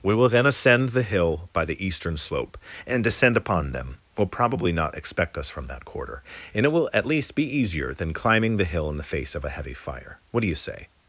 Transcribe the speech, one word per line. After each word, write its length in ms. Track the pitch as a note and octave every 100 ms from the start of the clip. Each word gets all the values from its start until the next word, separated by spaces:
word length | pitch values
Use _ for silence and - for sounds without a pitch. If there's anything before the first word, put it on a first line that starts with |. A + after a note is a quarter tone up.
We 120 | G2
will 140 | A2 B2
then 180 | A#2+ C3+
ascend 420 | C3+ C3 A#2+ B2+
the 140 | B2
hill 460 | A2 G2 E2+ D#2 F2
by 100 | -
the 200 | E2 D#2+
eastern 340 | F#2+ - E2+ D#2
slope 400 | - C#2 A#1+ - - - -
and 160 | B2
descend 340 | A2+ - B2+ A#2
upon 340 | - F2+ C#2+
them. 260 | B1+ B1+ B1 _ -
will 100 | F#2+
probably 460 | - A#2 A#2+ F2+
not 220 | E2 D#2
expect 420 | - - - F2 -
us 120 | -
from 180 | - C2
that 180 | C2
quarter, 400 | - - B1 A#1+ - - -
and 140 | G#2+ C#3
it 60 |
will 180 | E3 D3+
at 140 | G#2+ A#2
least 300 | D#3 C3+ -
be 220 | D3+ C#3+
easier 360 | A2 D#2+ B1+
than 180 | - D#2+
climbing 440 | D#2+ A#2 A2+ A2 G#2+
the 80 |
hill 260 | F2 E2 D2+
in 60 | D2
the 80 |
face 320 | D2 D2+ C#2 D2+
of 80 |
a 60 | D2
heavy 240 | - C#2+
fire. 460 | C2 - B1+ - - _
What 80 | A#2
do 80 | G#2+
you 80 | D2+
say?" 340 | - - - _